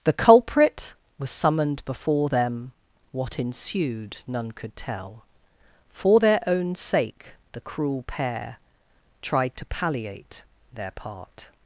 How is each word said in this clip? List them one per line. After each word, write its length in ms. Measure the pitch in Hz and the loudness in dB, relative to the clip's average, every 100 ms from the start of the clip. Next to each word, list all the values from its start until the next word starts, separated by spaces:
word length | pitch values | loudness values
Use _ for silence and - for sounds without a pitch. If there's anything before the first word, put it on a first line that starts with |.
The 100 | - | 0
culprit 800 | - - 226 - - 302 - - - _ - | 4 8 8 8 2 2 2 -16 -18 _ -8
was 100 | 135 | 0
summoned 540 | - 160 156 147 143 | 4 4 2 0 -2
before 420 | - 127 - 147 147 | -6 -6 0 0 2
them; 440 | 127 120 120 127 _ _ _ _ | 0 0 -4 -10 _ _ _ _
what 260 | 131 127 - | -8 -6 -4
ensued 800 | 123 123 - 196 147 110 107 - | -4 0 -2 -2 -4 -6 -10 -14
none 260 | - 123 113 | -8 -6 -6
could 240 | - 113 | -10 -12
tell; 500 | - - 101 98 113 _ _ _ _ _ _ _ | -10 -8 -8 -10 -16 _ _ _ _ _ _ _
for 280 | - 190 214 | -2 4 6
their 220 | 214 214 - | 6 2 0
own 260 | 180 180 | -2 0
sake 600 | 180 - 175 110 _ - - _ | 0 2 2 0 _ -20 -20 _
the 100 | 117 | -16
cruel 420 | - - 147 135 - | -12 -4 -2 -2 -6
pair 500 | - 131 117 113 117 _ _ _ _ _ _ | -6 -4 -4 -10 -14 _ _ _ _ _ _
tried 340 | - 135 131 - | -2 0 0 -4
to 80 | |
palliate 760 | - - 170 135 107 98 - - _ _ _ | -8 -4 -2 -4 -6 -12 -12 -14 _ _ _
their 180 | 117 95 | -10 -10
part. 580 | - 110 95 92 - - _ | -10 -14 -14 -14 -14 -14 _